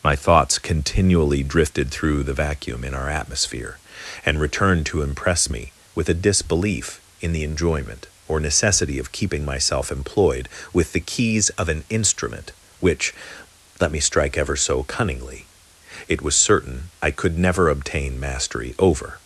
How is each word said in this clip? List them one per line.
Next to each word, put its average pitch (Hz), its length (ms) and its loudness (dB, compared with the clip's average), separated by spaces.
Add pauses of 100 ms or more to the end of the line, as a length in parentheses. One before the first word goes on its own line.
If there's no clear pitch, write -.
My 73 120 4
thoughts 78 420 4
continually 80 840 2
drifted 69 480 0
through 73 320 0
the 67 100 -4
vacuum 71 500 -4
in 65 120 -6
our 67 120 -6
atmosphere, 64 720 -6 (480)
and 76 160 2
returned 82 460 2
to 76 160 -2
impress 71 440 0
me 57 260 -8 (200)
with 85 160 -2
a 90 60 4
disbelief 90 880 0 (160)
in 85 140 -2
the 80 100 -2
enjoyment, 76 640 -2 (220)
or 80 100 0
necessity 76 600 2
of 64 100 -10
keeping 76 340 -2
myself 69 480 -2
employed 67 580 2 (240)
with 85 200 2
the 90 80 0
keys 110 500 0
of 87 180 -2
an 80 200 -2
instrument, - 640 -2 (260)
which, - 360 2 (680)
let 85 100 2
me 78 80 -4
strike 73 380 0
ever 69 200 0
so 65 260 0
cunningly, 65 680 -6 (580)
it - 140 -2
was 71 160 0
certain 65 540 2 (100)
I 78 80 2
could 82 300 0
never 90 300 4
obtain 69 500 -2
mastery 64 600 -6
over. 87 360 2 (100)